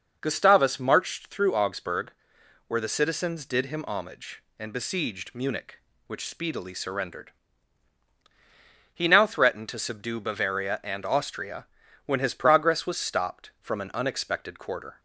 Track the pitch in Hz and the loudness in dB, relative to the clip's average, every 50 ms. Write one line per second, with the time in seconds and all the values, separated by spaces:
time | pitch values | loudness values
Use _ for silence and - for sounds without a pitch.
0 | _ _ _ _ - 156 151 - - 190 202 175 139 127 - - 127 131 143 180 | _ _ _ _ -4 -4 -2 4 6 8 8 8 6 4 0 -2 4 4 4 4
1 | 180 - - - - _ - - 202 196 117 107 104 98 92 - _ 87 87 92 | 4 0 -10 -12 -14 _ -4 0 0 2 4 4 2 2 0 -4 _ -2 -2 -2
2 | 107 123 _ _ _ _ _ _ _ _ _ _ _ _ 117 117 110 107 - - | -4 -6 _ _ _ _ _ _ _ _ _ _ _ _ -2 -2 -2 -2 0 0
3 | 151 160 156 - 185 170 165 160 139 _ 127 123 131 123 147 156 - - 104 98 | 0 0 0 -4 -4 -4 -4 -6 -8 _ -2 -2 0 -2 -6 -8 -6 -4 -4 -4
4 | 87 90 - - - - - - _ _ _ - 110 110 104 127 - - - 185 | -6 -8 -12 -14 -14 -16 -16 -18 _ _ _ -12 -12 -8 -6 -8 -6 -4 -4 -2
5 | 160 120 98 95 - - - 120 127 139 113 - - - - _ _ _ _ _ | -2 -4 -4 -8 -12 -12 -8 -4 -4 -2 -2 -4 -8 -10 -20 _ _ _ _ _
6 | _ _ 113 - - - - _ 170 170 143 113 90 92 92 - - 95 95 98 | _ _ -8 -8 -8 -10 -8 _ -6 -6 -4 -6 -8 -8 -10 -8 -8 -6 -4 -4
7 | 95 87 80 78 76 - _ _ _ _ _ _ _ _ _ _ _ _ _ _ | -6 -6 -10 -16 -18 -20 _ _ _ _ _ _ _ _ _ _ _ _ _ _
8 | _ _ _ _ _ _ _ _ _ _ _ _ _ - _ _ _ _ _ - | _ _ _ _ _ _ _ _ _ _ _ _ _ -20 _ _ _ _ _ -2
9 | 170 165 180 202 220 208 - - 135 123 - 104 110 104 - 110 - - 113 104 | 4 6 8 8 6 6 4 4 4 4 4 2 -10 -10 -8 -8 -6 -6 -8 -6
10 | 104 120 117 113 101 110 104 104 104 98 95 98 98 98 104 - - 104 98 101 | -6 -6 -6 -4 -4 -6 -2 -2 -2 -2 0 -2 -2 -2 -4 -4 -4 -6 -6 -6
11 | 98 95 123 143 139 - - - 95 101 80 82 - _ _ _ _ _ - _ | -2 0 0 0 -2 -4 -10 -10 -10 -8 -10 -12 -14 _ _ _ _ _ -20 _
12 | _ - 139 127 135 120 - _ - 156 151 151 151 165 165 - - - 107 - | _ -2 -2 0 0 -2 -4 _ 6 8 8 8 6 2 0 0 -4 -6 -6 -4
13 | - - - 98 90 90 - _ - - _ _ _ - 113 104 98 98 - 113 | -6 -2 -2 0 -2 -2 -6 _ -20 -20 _ _ _ -4 -4 -4 -4 -6 -4 -2
14 | 127 135 131 - - - 95 - _ 92 87 - - - 92 85 - 69 - _ | -2 -2 -4 -4 -4 -4 -4 -4 _ -14 -14 -12 -8 -6 -6 -6 -8 -12 -16 _